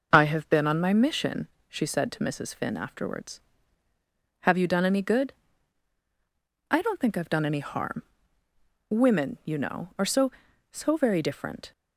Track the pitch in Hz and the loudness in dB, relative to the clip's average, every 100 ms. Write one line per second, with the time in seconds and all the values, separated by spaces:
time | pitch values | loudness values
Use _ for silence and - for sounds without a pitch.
0 | _ 160 151 160 - 156 151 156 180 208 | _ 6 6 0 2 2 4 2 2 4
1 | 277 - - - 160 _ _ - 151 - | 2 0 -4 -4 -10 _ _ -6 -2 -2
2 | 135 - - - - - 120 107 92 - | -4 -4 -6 -6 -12 -6 -6 -6 -8 -8
3 | - - - - _ _ _ _ _ _ | -8 -8 -12 -20 _ _ _ _ _ _
4 | _ _ _ _ - 175 175 180 185 196 | _ _ _ _ 2 2 2 2 2 0
5 | 190 226 277 _ _ _ _ _ _ _ | 0 -2 -2 _ _ _ _ _ _ _
6 | _ _ _ _ _ _ _ 302 466 392 | _ _ _ _ _ _ _ 0 0 0
7 | 233 180 165 156 151 147 - - 143 - | -2 -2 -2 -2 -2 -4 -6 -6 -6 -8
8 | _ _ _ _ _ _ _ _ _ 214 | _ _ _ _ _ _ _ _ _ 2
9 | 262 185 135 - - 151 110 - 175 - | 4 4 0 -8 -6 -4 -4 -6 -10 -6
10 | 196 - 262 - _ _ _ - - 311 | -2 0 0 -4 _ _ _ -6 -2 2
11 | 240 180 147 - - - - _ _ | 2 2 -2 -6 -10 -12 -16 _ _